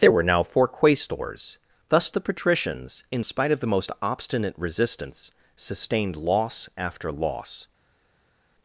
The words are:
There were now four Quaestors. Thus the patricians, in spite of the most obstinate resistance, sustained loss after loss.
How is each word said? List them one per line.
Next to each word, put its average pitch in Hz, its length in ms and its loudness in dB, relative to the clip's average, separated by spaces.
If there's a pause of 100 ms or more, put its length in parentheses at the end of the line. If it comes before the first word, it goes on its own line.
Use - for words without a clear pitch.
There - 100 10
were 87 120 4
now 87 180 4
four 127 260 2
Quaestors. - 920 0 (300)
Thus 165 200 4
the 190 120 -2
patricians, 80 880 -2
in 120 120 -4
spite 131 300 -2
of 143 80 2
the 120 80 -2
most 101 240 0 (100)
obstinate 110 560 -4
resistance, 82 760 -4 (240)
sustained 101 580 -2
loss 95 640 -2
after 87 340 -6
loss. 73 560 -4 (960)